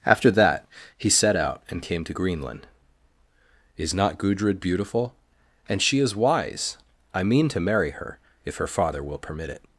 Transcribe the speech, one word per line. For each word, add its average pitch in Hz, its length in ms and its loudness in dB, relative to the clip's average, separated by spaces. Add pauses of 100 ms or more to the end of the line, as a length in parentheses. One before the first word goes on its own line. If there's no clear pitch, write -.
After 113 260 6
that 95 360 2 (300)
he 107 120 0
set 104 260 4
out 73 340 -2
and 87 120 -8
came 85 240 -4
to - 80 -8
Greenland. 82 560 -4 (1080)
"Is 82 160 -4
not 95 240 2
Gudrid 98 420 0
beautiful? 101 540 -2 (540)
And 98 140 -2
she 135 180 2
is 117 160 2
wise. 120 640 0 (360)
I 92 100 0
mean 135 260 4
to 101 100 -2
marry 90 320 0
her, - 280 -14 (260)
if - 120 -8
her - 100 -4
father 71 360 0
will 71 140 -8
permit - 320 -10
it." - 140 -12 (160)